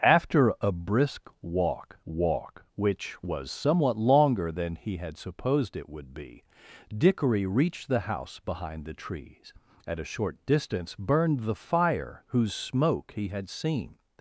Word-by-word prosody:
After 155 -7 +7
a 100 - +2
brisk 105 +11 0
walk 85 0 -2
walk, 80 0 -2
which 100 -2 -2
was - - -5
somewhat 145 -6 +2
longer 120 - +5
than 85 0 -4
he 95 +2 -6
had 80 -3 -9
supposed 125 - -1
it - - -9
would 75 -3 -13
be, 75 -4 -14 0.5
Dickory 115 - +3
reached 140 - 0
the - - +2
house - - -6
behind 80 -1 -7
the 80 - -9
trees. - - -12 0.3
At 85 -1 -5
a - - -6
short - - -5
distance 135 - 0
burned 145 +6 +2
the 110 0 -2
fire 170 - 0
whose 115 -6 +1
smoke 150 +4 0
he 105 -3 -4
had 100 -3 -7
seen. 155 - -4
105 Hz, 150 wpm, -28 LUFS, 85-140 Hz, 0.5 s, After